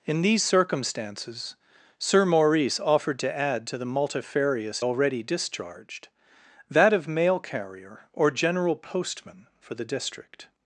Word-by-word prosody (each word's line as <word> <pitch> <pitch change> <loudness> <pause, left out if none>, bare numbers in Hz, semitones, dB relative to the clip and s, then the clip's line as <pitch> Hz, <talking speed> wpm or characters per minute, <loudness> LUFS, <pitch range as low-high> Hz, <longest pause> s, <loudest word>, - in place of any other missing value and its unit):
In 155 +2 -1
these 215 +2 +4
circumstances, 120 - -1 0.4
Sir 195 0 +4
Maurice 160 -3 +3
offered 150 -2 +1
to 130 - -3
add 140 -5 -2
to 130 - -6
the 125 - -8
multifarious 135 -4 -2
already 125 0 0
discharged 175 +9 -7 0.6
that 210 +1 +7
of 170 -6 0
mail 170 +4 +2
carrier 95 - -11
or 150 - +3
general 165 +4 0
postman 185 +1 -8
for - - -12
the - - -8
district. - - -8
150 Hz, 130 wpm, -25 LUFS, 125-175 Hz, 0.6 s, that